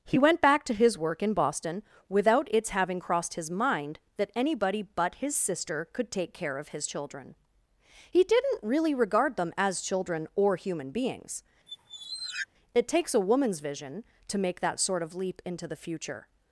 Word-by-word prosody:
He 280 Hz, -, +3 dB
went 315 Hz, +4 st, +6 dB
back 290 Hz, 0 st, +7 dB
to 250 Hz, -, -1 dB
his 235 Hz, 0 st, +5 dB
work 160 Hz, +2 st, -3 dB
in 210 Hz, +1 st, +1 dB
Boston 170 Hz, +3 st, -1 dB, 0.3 s
without 220 Hz, +9 st, +5 dB
its 220 Hz, 0 st, +2 dB
having 185 Hz, -2 st, 0 dB
crossed 170 Hz, -1 st, -1 dB
his 175 Hz, -1 st, -6 dB
mind 175 Hz, -, -1 dB, 0.2 s
that 205 Hz, -1 st, -1 dB
anybody 215 Hz, -6 st, 0 dB
but 180 Hz, -2 st, -2 dB
his 280 Hz, +2 st, -3 dB
sister 180 Hz, -, -1 dB
could 250 Hz, -2 st, -4 dB
take 180 Hz, -4 st, -4 dB
care 155 Hz, -6 st, -5 dB
of 145 Hz, +2 st, -10 dB
his 150 Hz, -1 st, -4 dB
children. 145 Hz, -1 st, -9 dB, 0.7 s
He 360 Hz, +2 st, +6 dB
didn't 485 Hz, +4 st, +2 dB
really 295 Hz, +7 st, +2 dB
regard 240 Hz, +3 st, +3 dB
them 175 Hz, -3 st, -3 dB
as 195 Hz, -2 st, +1 dB
children 175 Hz, -4 st, -3 dB
or 200 Hz, -1 st, +4 dB
human 160 Hz, -7 st, -6 dB
beings; 240 Hz, -, -5 dB, 1.3 s
it 480 Hz, -, +3 dB
takes 335 Hz, +1 st, +1 dB
a -, -, +6 dB
woman's 220 Hz, -, +2 dB
vision 145 Hz, -, -9 dB, 0.2 s
to 205 Hz, -, -2 dB
make 180 Hz, -2 st, -2 dB
that 175 Hz, -2 st, -1 dB
sort 180 Hz, -3 st, +2 dB
of 165 Hz, +1 st, -8 dB
leap 185 Hz, 0 st, -6 dB
into 175 Hz, -1 st, -8 dB
the 160 Hz, -1 st, -9 dB
future. 160 Hz, 0 st, -9 dB
195 Hz, 180 wpm, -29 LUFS, 170-245 Hz, 1.3 s, back